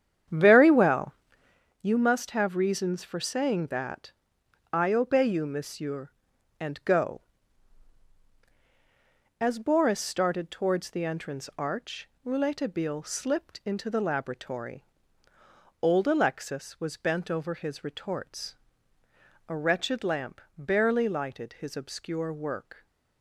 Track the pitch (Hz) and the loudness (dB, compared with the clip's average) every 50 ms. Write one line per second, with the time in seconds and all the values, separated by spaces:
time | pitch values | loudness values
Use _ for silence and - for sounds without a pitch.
0 | _ _ _ _ _ _ 170 156 175 202 220 247 285 330 302 254 196 156 131 131 | _ _ _ _ _ _ 0 6 8 10 12 12 10 10 8 8 6 6 4 2
1 | - - _ _ _ _ _ _ _ _ _ _ _ _ _ _ - 196 220 240 | -2 -8 _ _ _ _ _ _ _ _ _ _ _ _ _ _ -2 0 0 2
2 | 240 240 240 240 - - - 226 208 196 180 180 190 196 196 - 196 180 185 180 | 4 2 2 0 -2 -6 -2 -2 -2 0 0 0 0 0 0 0 -2 -4 -4 -4
3 | - - - 170 - - - 254 277 285 220 175 165 139 127 127 131 123 - - | -8 -10 -8 -8 -8 -6 -4 -2 -2 0 0 -2 -2 -4 -4 -6 -6 -6 -10 -12
4 | - - _ _ _ _ _ _ _ _ _ _ _ _ - 165 175 180 208 233 | -16 -20 _ _ _ _ _ _ _ _ _ _ _ _ 0 0 2 2 2 0
5 | 247 247 269 262 262 240 190 160 156 147 139 147 143 - - - 151 143 143 139 | 2 2 2 2 2 2 2 0 -2 -2 -4 -6 -8 -8 -10 -8 -6 -6 -6 -8
6 | 131 139 _ _ _ _ _ _ _ _ _ _ 160 151 147 - _ - 185 170 | -10 -14 _ _ _ _ _ _ _ _ _ _ -8 -8 -8 -6 _ 2 2 4
7 | 143 - - - _ _ _ _ _ _ _ _ _ _ - - - - _ _ | 2 0 -6 -14 _ _ _ _ _ _ _ _ _ _ -20 -20 -20 -20 _ _
8 | - _ - _ _ _ _ _ _ _ _ _ _ _ _ _ _ _ _ _ | -20 _ -20 _ _ _ _ _ _ _ _ _ _ _ _ _ _ _ _ _
9 | _ _ _ _ _ _ _ _ 226 240 240 226 220 302 302 330 320 240 202 - | _ _ _ _ _ _ _ _ -2 0 0 -2 0 2 2 4 4 2 0 0
10 | - - - - 185 180 170 175 175 - - - 196 190 185 180 - - - 175 | -4 -6 -2 0 0 0 0 -2 -6 -8 -6 -2 0 0 0 0 -2 -6 -6 -4
11 | 170 165 160 165 - - 143 135 - - _ - 147 143 170 240 _ - - - | -4 -4 -4 -6 -8 -8 -10 -10 -10 -12 _ -6 -4 -4 -4 -6 _ -12 -14 -14
12 | - _ _ _ _ 247 254 277 277 285 294 - 285 220 175 170 160 156 147 151 | -16 _ _ _ _ -4 -2 -2 -2 -2 -2 -4 -6 -4 -4 -4 -4 -4 -4 -6
13 | 156 - - - - 254 285 330 _ _ _ - _ 208 196 196 - 226 208 226 | -8 -10 -10 -8 -4 -2 -2 -4 _ _ _ -10 _ -6 -6 -4 -4 -4 -2 -2
14 | 214 170 147 139 135 - 127 _ - - 131 120 117 123 - 127 _ _ _ _ | 0 0 -2 -2 -4 -6 -10 _ -8 -10 -8 -8 -8 -10 -12 -16 _ _ _ _
15 | _ _ _ _ _ _ _ _ - - - - _ - _ _ - 165 175 185 | _ _ _ _ _ _ _ _ -20 -20 -20 -20 _ -20 _ _ 4 4 4 6
16 | 196 285 311 311 214 135 - - - - 143 139 - - - _ 165 156 - - | 4 4 4 4 4 2 2 -2 -10 -10 -10 -10 -10 -14 -10 _ -8 -8 -8 -4
17 | - 165 160 175 170 - 170 160 147 175 165 - - 151 143 - - 147 _ - | -2 -2 -2 -2 -2 -4 -6 -4 -4 -6 -8 -6 -8 -8 -8 -8 -10 -12 _ -10
18 | - 202 185 135 - _ - - - - - _ _ _ _ _ _ _ _ _ | -8 -6 -6 -6 -8 _ -14 -14 -14 -14 -14 _ _ _ _ _ _ _ _ _
19 | _ _ _ _ _ _ _ _ _ - 165 151 151 165 175 180 - - 254 233 | _ _ _ _ _ _ _ _ _ -10 -10 -2 0 0 0 0 0 -4 -4 -4
20 | - 185 160 143 131 120 - - - _ _ - 143 135 190 208 220 226 233 240 | -2 -2 -2 -2 -4 -8 -12 -18 -20 _ _ -14 -4 0 2 2 4 4 2 2
21 | 233 220 180 147 139 135 135 - 117 117 - - 160 143 - 147 135 - - - | 0 0 -2 -2 -4 -6 -8 -10 -12 -12 -12 -12 -12 -8 -8 -10 -10 -10 -14 -14
22 | - - 165 160 165 160 156 151 151 147 127 98 - _ - - _ _ _ _ | -8 -6 -4 -4 -4 -4 -2 0 0 0 0 -2 -6 _ -20 -20 _ _ _ _
23 | _ _ _ _ | _ _ _ _